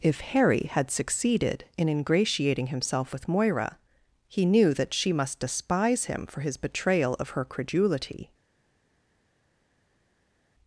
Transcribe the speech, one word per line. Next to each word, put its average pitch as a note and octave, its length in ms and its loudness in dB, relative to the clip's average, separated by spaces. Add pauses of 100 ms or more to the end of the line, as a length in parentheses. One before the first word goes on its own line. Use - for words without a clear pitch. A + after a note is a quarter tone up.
If D#3 200 2
Harry A#3 500 2
had C#3 180 0
succeeded - 760 -2 (120)
in E3 100 2
ingratiating D3 800 0
himself C3 460 -4
with - 160 -8
Moira F#3 500 0 (540)
he F#3+ 140 0
knew F#3 300 6
that - 180 -2
she - 180 -2
must C#3+ 280 -2
despise G3+ 680 -2
him - 220 -6
for - 160 -10
his D3 160 -6
betrayal D3 560 0
of - 160 -6
her C3 160 -4
credulity. D#3 840 -2 (2500)